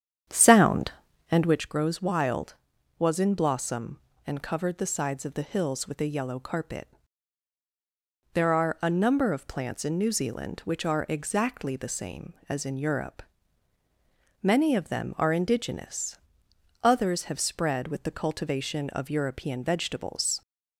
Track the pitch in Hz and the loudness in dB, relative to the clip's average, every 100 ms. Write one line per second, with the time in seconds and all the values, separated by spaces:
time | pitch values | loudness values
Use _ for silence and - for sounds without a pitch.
0 | _ _ _ - - 226 165 - - - | _ _ _ 6 10 10 10 4 -4 -10
1 | _ _ _ 165 165 151 - 151 156 170 | _ _ _ 2 4 2 0 -2 -2 -2
2 | 180 170 135 92 - - _ _ _ _ | -2 0 0 -2 -6 -16 _ _ _ _
3 | 165 160 196 185 156 131 - 120 117 139 | 0 2 2 2 2 0 -4 -6 -6 -12
4 | _ _ - 143 - 160 180 170 185 - | _ _ -8 -8 -4 -4 -4 -4 -4 -2
5 | 143 139 143 139 147 202 156 131 - 143 | -4 -4 -6 -6 -4 -2 -2 -2 -6 -4
6 | 151 147 127 127 - 170 - - - _ | -4 -2 -4 -6 -6 -6 -6 -10 -12 _
7 | _ _ _ _ _ _ _ _ _ _ | _ _ _ _ _ _ _ _ _ _
8 | _ _ _ 175 165 160 165 - 170 175 | _ _ _ 0 2 2 2 0 0 2
9 | 214 277 247 143 - - 123 - 151 170 | 2 2 0 -2 -6 -8 -6 -4 -4 0
10 | 220 214 127 - 67 - - 165 170 156 | 0 0 -4 -4 -8 -8 -6 -4 0 -2
11 | - 151 151 208 240 - 139 131 - - | -2 -4 -2 0 -2 -4 -8 -6 -6 -8
12 | 92 - - - - 143 135 135 151 143 | -8 -10 -14 -18 -6 -6 -4 -4 -2 -2
13 | - - - _ _ _ _ _ _ _ | -4 -12 -20 _ _ _ _ _ _ _
14 | _ _ _ _ 196 240 311 233 156 120 | _ _ _ _ 4 4 4 2 0 -4
15 | 120 - 156 165 180 233 - - - - | -4 0 2 2 2 0 0 -8 -10 -8
16 | - - _ _ _ _ _ _ 233 247 | -10 -10 _ _ _ _ _ _ 2 4
17 | 196 175 - 143 - - 160 131 127 143 | 2 -2 -4 -4 -4 -2 0 0 -2 -6
18 | 156 - 156 - 156 135 - 151 143 - | -6 -4 -4 -2 -4 -2 -2 -4 -4 -4
19 | 135 151 139 127 147 123 127 170 - - | -4 -2 -2 -4 -6 -4 -2 -2 -4 -6
20 | - - - - _ _ _ | -8 -4 -4 -4 _ _ _